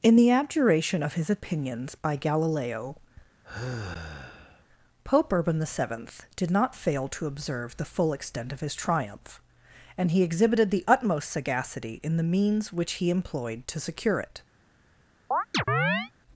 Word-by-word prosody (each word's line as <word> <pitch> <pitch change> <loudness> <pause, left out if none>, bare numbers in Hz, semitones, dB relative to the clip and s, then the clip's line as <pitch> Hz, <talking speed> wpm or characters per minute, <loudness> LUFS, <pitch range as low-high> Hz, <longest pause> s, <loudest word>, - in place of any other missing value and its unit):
In 230 0 +9
the 240 +1 +9
abjuration 235 - +3
of 145 - -4
his 165 0 -2
opinions 140 - -3
by 155 -2 -2
Galileo, 145 -5 -1 2.1
Pope 285 0 +4
Urban 170 -3 +2
the 155 - 0
Seventh. 115 -6 -5
did 180 -3 -2
not 205 +7 +3
fail 140 -6 -2
to 160 - -5
observe 135 -4 -6
the 165 - -5
full 165 -1 0
extent 130 -2 -7
of 145 - -10
his 145 -2 -3
triumph; 155 -14 -3 0.6
and 180 -1 +1
he 185 +2 +5
exhibited 220 +5 +4
the 195 - +1
utmost 215 - +4
sagacity 130 -5 -4
in 160 +2 -1
the 165 - +1
means 205 +5 +1
which 170 -1 -2
he 175 -2 0
employed 130 -10 -4
to 160 - -4
secure 160 +3 -1
it. - - -9
160 Hz, 140 wpm, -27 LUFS, 140-185 Hz, 2.1 s, In